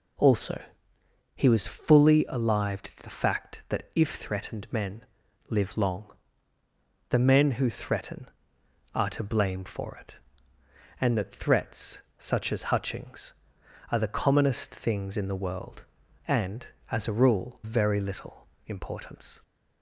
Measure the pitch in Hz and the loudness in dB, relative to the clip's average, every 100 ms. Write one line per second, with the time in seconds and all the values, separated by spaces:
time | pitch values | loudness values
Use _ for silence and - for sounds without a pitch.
0 | _ - 143 120 - - - _ _ _ | _ 4 6 6 0 -6 -10 _ _ _
1 | _ _ _ - 135 113 - - - 151 | _ _ _ 2 4 4 2 -8 6 8
2 | 147 156 - 123 113 104 101 98 - - | 8 4 2 -2 0 2 0 -4 -10 -16
3 | - - 110 95 - - - 107 - - | -16 -2 -2 -2 -8 -20 -6 -6 -2 0
4 | 156 - - 101 - 110 101 113 101 104 | 0 -2 -6 -6 -4 -10 -4 -4 -4 -8
5 | - _ _ _ _ 104 95 - 98 90 | -18 _ _ _ _ 0 0 0 0 0
6 | 107 - _ _ _ _ _ _ _ _ | -10 -20 _ _ _ _ _ _ _ _
7 | _ 123 131 135 147 123 127 - - 107 | _ 2 6 6 4 2 -2 -2 -4 -4
8 | - - - _ _ _ _ _ _ 127 | -2 -12 -14 _ _ _ _ _ _ -4
9 | 98 - 104 110 98 92 92 - 92 - | -2 -4 -2 0 0 -2 -8 -8 -8 -10
10 | - - _ _ _ _ _ - - - | -18 -20 _ _ _ _ _ -20 -20 -2
11 | 123 113 98 - 147 117 - - - - | 0 0 -2 -6 2 2 2 -8 -6 -8
12 | _ _ - 117 - 107 - 117 - 107 | _ _ -2 -2 -2 -4 -2 -2 -2 -8
13 | 113 - - _ _ _ _ - - 117 | -12 -14 -16 _ _ _ _ -20 -6 -2
14 | 104 - 143 143 139 127 - - - 101 | -2 0 2 4 4 0 -6 -4 -2 -2
15 | 98 101 95 98 92 92 - - - _ | -4 -4 -4 -4 -4 -6 -10 -16 -20 _
16 | _ _ - 131 95 113 - _ - 113 | _ _ -2 -2 -2 -8 -12 _ -6 -4
17 | 113 107 127 101 123 - 110 113 104 104 | -2 2 4 4 -2 -12 -4 0 2 2
18 | 98 95 - - - _ - 98 - 98 | -2 -6 -12 -18 -20 _ -10 -8 -6 -8
19 | - - - - _ _ _ _ | -10 -12 -12 -14 _ _ _ _